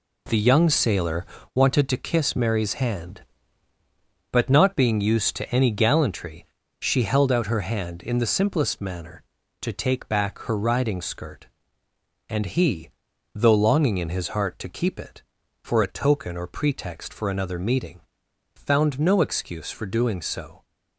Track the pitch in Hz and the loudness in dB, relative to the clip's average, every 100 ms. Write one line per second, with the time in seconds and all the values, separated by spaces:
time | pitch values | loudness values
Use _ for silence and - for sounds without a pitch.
0 | _ _ - 110 107 143 170 - 120 98 | _ _ -2 2 4 6 4 2 0 2
1 | 85 80 - - - - 135 147 139 127 | 0 -2 -6 -18 -6 2 4 4 0 -2
2 | - 165 147 127 117 113 107 - 123 95 | -2 -2 0 0 2 2 0 -2 -4 -4
3 | 85 - - _ _ _ _ _ _ _ | -8 -14 -20 _ _ _ _ _ _ _
4 | _ _ _ 123 120 139 196 - 123 107 | _ _ _ 0 4 4 4 4 2 2
5 | 104 113 - - - 123 131 104 110 151 | 2 2 0 -6 -2 2 2 4 2 4
6 | 131 - 82 80 - _ _ _ - 135 | 2 -2 -12 -14 -20 _ _ _ -2 0
7 | 104 139 139 123 104 110 92 113 87 87 | 2 2 2 2 0 -4 -2 -4 -4 -8
8 | - 123 120 - 202 175 139 - 95 87 | -4 -2 0 0 0 0 -2 -4 -6 -6
9 | 80 80 _ _ _ _ - - 127 131 | -10 -16 _ _ _ _ -8 -4 -2 -2
10 | - 104 101 - - 107 113 123 117 92 | -2 -2 -2 -6 -4 -2 0 0 -2 -4
11 | - - 78 - - _ _ _ _ _ | -6 -10 -12 -14 -20 _ _ _ _ _
12 | _ _ _ 110 101 156 175 85 78 _ | _ _ _ -4 -2 0 0 -2 -10 _
13 | _ _ _ 101 113 107 107 143 139 95 | _ _ _ 2 4 6 4 4 2 0
14 | 82 90 87 104 98 - - - 180 - | -2 -4 -4 -4 -4 -6 -12 -2 -2 -2
15 | - - _ _ _ _ - 117 101 - | -14 -18 _ _ _ _ -2 0 0 0
16 | 139 143 90 87 87 - 147 - 90 82 | 0 0 -2 -8 -8 -2 -2 -2 -8 -10
17 | - - 101 95 92 90 98 127 80 - | -14 -4 -2 -2 -2 -2 0 -2 -2 -14
18 | _ _ _ _ _ - - 143 151 131 | _ _ _ _ _ -16 0 2 2 2
19 | 160 202 151 - - 82 - - 104 113 | 2 2 2 -2 -6 -10 -10 -8 -4 0
20 | 123 92 - - 76 - _ _ _ | 0 -2 -6 -10 -10 -18 _ _ _